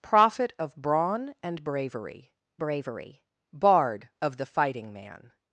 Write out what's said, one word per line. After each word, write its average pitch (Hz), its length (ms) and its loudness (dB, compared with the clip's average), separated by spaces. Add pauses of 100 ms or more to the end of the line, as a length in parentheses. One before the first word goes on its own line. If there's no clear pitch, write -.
Prophet 220 560 4
of 156 180 -8
brawn 170 680 0
and 170 200 -8
bravery 135 720 -8 (240)
bravery! 143 640 -6 (300)
Bard 147 560 4 (140)
of 135 160 -4
the 135 80 -6
fighting 123 440 -2
man! 101 420 -18 (200)